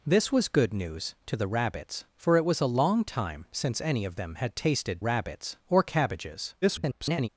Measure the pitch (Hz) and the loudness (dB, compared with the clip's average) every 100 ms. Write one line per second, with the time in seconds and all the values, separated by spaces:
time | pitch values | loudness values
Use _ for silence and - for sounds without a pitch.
0 | - 196 - 262 - 151 110 101 85 80 | 4 2 4 2 4 2 2 0 -4 -6
1 | - - - 110 98 113 117 80 - - | -10 -12 -8 -2 0 2 0 -2 -10 -12
2 | - _ - 165 165 170 135 120 156 226 | -14 _ 4 4 4 2 2 4 4 2
3 | 214 - 92 73 - - 139 117 156 127 | 0 -2 -4 -6 -10 -4 -2 -2 -2 0
4 | 98 87 85 85 120 - 160 139 - 87 | -2 -4 -8 -4 -6 -2 0 0 -2 -4
5 | 113 101 78 - - - _ 180 - 165 | -2 -2 -4 -10 -14 -14 _ 2 4 0
6 | 127 90 80 82 - _ 196 - 147 - | 0 -2 -10 -12 -14 _ 0 0 -4 -4
7 | - 165 117 | -4 -2 -2